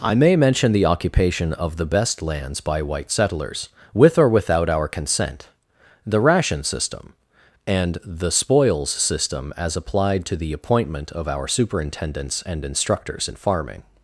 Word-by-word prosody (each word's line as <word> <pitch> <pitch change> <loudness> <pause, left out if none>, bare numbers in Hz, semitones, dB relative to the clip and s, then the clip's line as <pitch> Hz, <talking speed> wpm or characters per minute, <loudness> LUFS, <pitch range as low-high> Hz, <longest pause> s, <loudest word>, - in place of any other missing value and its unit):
I 110 -1 +1
may 160 +9 +7
mention 130 -5 +4
the 100 -2 +3
occupation 90 -1 +1
of 80 -1 -5
the 85 - -2
best 100 +7 0
lands 70 -3 -5
by 75 0 -3
white 75 -1 -6
settlers, - - -2 0.2
with 165 +2 +7
or 160 -3 +8
without 85 -7 +2
our 80 -2 0
consent; - - -3 0.6
the 105 0 +2
ration 150 - +3
system; 70 - -4 0.5
and 90 -3 -1
the 90 -2 -5
"spoils 85 - +3
system" 70 0 -1
as - - -4
applied 100 -3 -1
to 95 - -4
the 80 -3 -6
appointment 80 -4 -2
of 85 -1 -8
our 70 -2 -4
superintendents 75 - -3
and 80 -5 -7
instructors 70 0 -2
in - - -12
farming. - - -3
85 Hz, 155 wpm, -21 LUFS, 75-105 Hz, 0.6 s, or